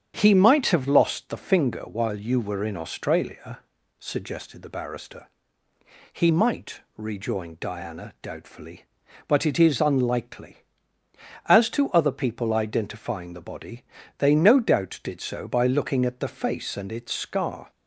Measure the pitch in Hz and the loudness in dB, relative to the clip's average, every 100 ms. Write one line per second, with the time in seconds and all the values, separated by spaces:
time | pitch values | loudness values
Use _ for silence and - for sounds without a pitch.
0 | _ - 214 190 202 294 - 160 131 143 | _ 2 6 8 8 6 2 0 2 0
1 | - - _ - - 185 135 85 - 98 | 0 -4 _ -12 2 2 2 -2 -8 -4
2 | 113 104 107 127 101 101 107 92 82 - | -2 -2 -2 -2 0 -2 -2 -4 -8 -6
3 | - 175 135 - - - _ _ _ _ | 0 0 0 -10 -14 -16 _ _ _ _
4 | - - 95 82 - 87 87 87 76 76 | -8 -6 -6 -10 -10 -16 -10 -8 -8 -10
5 | - - - _ _ _ _ _ _ - | -12 -18 -20 _ _ _ _ _ _ -20
6 | - - 170 160 233 156 98 - _ - | -20 0 2 4 0 -2 -10 -18 _ -10
7 | 107 101 107 101 85 80 107 90 87 82 | -8 -6 -4 -6 -6 -8 -8 -6 -10 -10
8 | 104 _ 104 78 - - 80 87 _ _ | -14 _ -12 -12 -14 -16 -16 -16 _ _
9 | _ - - 143 156 143 165 139 151 139 | _ -20 0 2 2 4 4 4 2 4
10 | 123 123 - - 78 - _ _ _ _ | 2 0 -4 -18 -18 -20 _ _ _ _
11 | _ _ - - - 190 226 - 277 170 | _ _ -20 -18 4 4 6 0 2 4
12 | 143 120 127 - 113 110 110 113 104 107 | 2 0 -4 -2 0 0 0 -2 -4 -8
13 | - 101 87 87 82 85 90 120 _ - | -6 -6 -8 -12 -10 -12 -12 -14 _ -20
14 | - _ 143 151 175 269 - 117 95 - | -20 _ 2 6 6 6 4 2 0 -8
15 | - 87 - 80 98 123 127 135 131 131 | -10 -10 -10 -8 -2 0 2 2 0 0
16 | 123 123 131 - 240 90 - - 98 113 | -2 -2 -10 -4 -4 -4 -8 -8 -8 -10
17 | - - - 196 156 90 - _ | -8 -10 -4 -2 -2 -6 -16 _